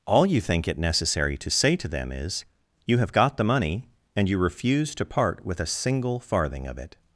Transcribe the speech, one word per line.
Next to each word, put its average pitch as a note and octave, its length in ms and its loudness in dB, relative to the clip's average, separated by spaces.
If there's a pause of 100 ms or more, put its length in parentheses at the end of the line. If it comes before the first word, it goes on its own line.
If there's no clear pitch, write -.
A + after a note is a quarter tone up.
All C3 180 6
you F3+ 160 2
think E2 260 0
it C#2+ 120 -4
necessary D#2+ 580 0
to - 120 -8
say D3+ 260 2
to F3+ 120 -8
them C2 240 -6
is, C2+ 320 -8 (440)
you A#2+ 100 4
have A#2 140 0
got A#2+ 260 4
the A2+ 60 0
money, G#2+ 420 0 (300)
and G2+ 120 4
you G2 100 2
refuse B2+ 580 0
to - 100 -4
part - 400 -2
with F2+ 140 -4
a E2 80 -2
single B2+ 520 -2
farthing C#2+ 480 -2
of B1+ 100 -10
it?" C2 180 -14 (200)